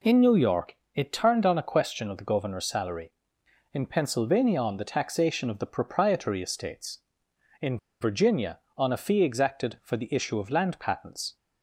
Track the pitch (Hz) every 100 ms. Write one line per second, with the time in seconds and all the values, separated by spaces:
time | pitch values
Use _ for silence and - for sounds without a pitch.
0 | 220 247 247 220 113 87 - _ _ -
1 | 143 - 226 233 196 170 - 160 - -
2 | 107 92 101 104 101 92 - 107 92 85
3 | 82 _ _ _ _ _ _ 143 - 170
4 | 143 127 117 202 254 160 113 98 104 147
5 | 143 - 165 - 127 101 120 - 131 -
6 | 208 190 - 95 90 - 85 80 - -
7 | _ _ _ _ _ _ 143 123 _ _
8 | 117 101 226 185 92 80 _ - 131 123
9 | - 208 165 117 135 - 123 - - 117
10 | 120 127 - 110 101 151 185 - - -
11 | - - - _ _ _